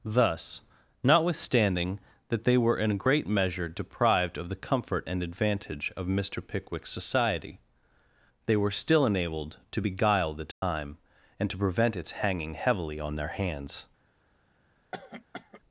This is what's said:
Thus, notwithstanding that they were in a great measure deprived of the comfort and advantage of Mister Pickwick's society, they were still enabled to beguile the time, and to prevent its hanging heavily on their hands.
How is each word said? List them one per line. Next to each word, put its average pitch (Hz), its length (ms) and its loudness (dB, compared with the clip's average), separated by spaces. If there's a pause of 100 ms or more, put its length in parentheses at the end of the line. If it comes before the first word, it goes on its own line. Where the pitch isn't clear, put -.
Thus, 107 600 0 (400)
notwithstanding 113 960 2 (300)
that 113 140 -2
they 123 140 4
were 117 200 4
in 107 140 2
a 101 120 0
great 135 260 2
measure 92 400 0
deprived 92 680 0
of 87 100 -6
the 95 80 -4
comfort - 500 -2
and 90 160 -2
advantage 87 760 -2
of 90 100 -4
Mister 98 320 -2
Pickwick's - 520 -8
society, 104 720 -2 (840)
they 110 100 4
were 101 160 2
still 151 360 4
enabled 80 500 -2 (140)
to 101 100 -2
beguile 95 540 2
the 78 120 -8
time, 76 520 -6 (420)
and 104 100 0
to - 80 -6
prevent 101 380 2
its 85 180 -8
hanging 85 420 -2
heavily 82 440 -2
on 76 160 -4
their 76 140 -4
hands. 76 580 -6 (1800)